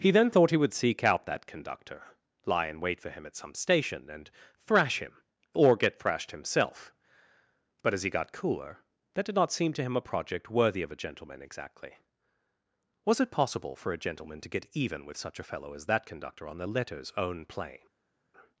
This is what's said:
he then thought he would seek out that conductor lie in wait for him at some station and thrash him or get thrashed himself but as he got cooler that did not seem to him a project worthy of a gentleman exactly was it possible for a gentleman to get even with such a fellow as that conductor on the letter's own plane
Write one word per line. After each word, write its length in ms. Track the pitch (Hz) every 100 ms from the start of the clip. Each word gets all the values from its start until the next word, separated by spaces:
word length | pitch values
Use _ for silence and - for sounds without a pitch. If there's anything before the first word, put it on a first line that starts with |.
he 80 | 190
then 220 | 196 233
thought 180 | 196 165
he 80 | 160
would 160 | 143
seek 300 | - 123 110
out 240 | 113 90 -
that 180 | 73
conductor 560 | - 80 69 65 - - - _ _ _ -
lie 180 | 87
in 140 | 80 78
wait 200 | 90 87
for 120 | 82
him 120 | -
at 120 | 76
some 180 | - 76
station 560 | - - 175 - 73 67
and 220 | 76 76 - - _
thrash 400 | - 107 85 -
him 200 | - _ _ _ _
or 220 | 165 139
get 240 | 113 107 -
thrashed 320 | 101 78 -
himself 600 | 80 - 156 104 - - _ _ _ _ _ _ _ _ _
but 100 | -
as 80 | 98
he 80 | 92
got 220 | 85 -
cooler 480 | - 180 82 71 71 _ _ _
that 140 | - 202
did 80 |
not 160 | 196 170
seem 220 | - 165
to 100 | 151
him 120 | 127
a 60 | 123
project 480 | - 92 - 87 -
worthy 320 | 113 113 92
of 100 | 76
a 40 |
gentleman 480 | 76 82 71 76 67
exactly 480 | 69 - 69 _ 67 - _ _ _ _ _ _ _ _ _ _
was 140 | - 226
it 100 | 262
possible 460 | - 135 - 73
for 180 | 67 -
a 40 | 82
gentleman 440 | 90 76 78 78
to 80 | 82
get 160 | 98 -
even 320 | 156 120 76
with 120 | 71 76
such 200 | 80 -
a 80 |
fellow 300 | 156 76 71
as 100 | 73
that 220 | 73 110 -
conductor 420 | 76 71 - 78
on 80 | 82
the 100 | 90
letter's 460 | 120 120 76 64 -
own 260 | 92 87
plane 360 | 78 - 78 65 _ _ _ _ _ _ _ _